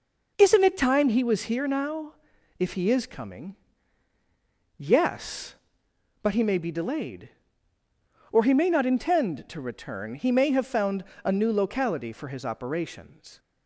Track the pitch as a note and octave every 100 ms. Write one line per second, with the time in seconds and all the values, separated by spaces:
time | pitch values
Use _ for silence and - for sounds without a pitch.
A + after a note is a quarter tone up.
0 | _ _ _ - G4+ G#4 F#4+ F#4+ B3+ C#4
1 | C#4+ A3+ A#3+ G#3 - A#3 C#4+ C4+ C#4+ D#4
2 | D#4 _ _ _ _ _ F3+ F#3+ F3+ B3+
3 | - - G#2+ F#2 E3+ F#3+ _ _ _ _
4 | _ _ _ _ _ _ _ _ C#3+ B3
5 | - G#2+ - - - - _ _ _ _
6 | _ _ G#3+ G3+ G#3+ F#3+ E3 D#3 F3+ D#4
7 | D#3+ F2+ A2+ _ _ _ _ _ _ _
8 | _ _ _ A3+ A3 C4+ F4+ E4 B3+ B3+
9 | - F4 A3 C#3+ - E3 B2+ - - G#2
10 | G#2+ C3 B3+ B3 D4 C4 - A#3 G3+ G3
11 | F#3 - - F#3+ A3+ G3+ G3 C4 C4 D#3
12 | A#2 A2 C#3 C3 B2 A2+ B2 D#3+ E3 -
13 | E2+ - - - _ _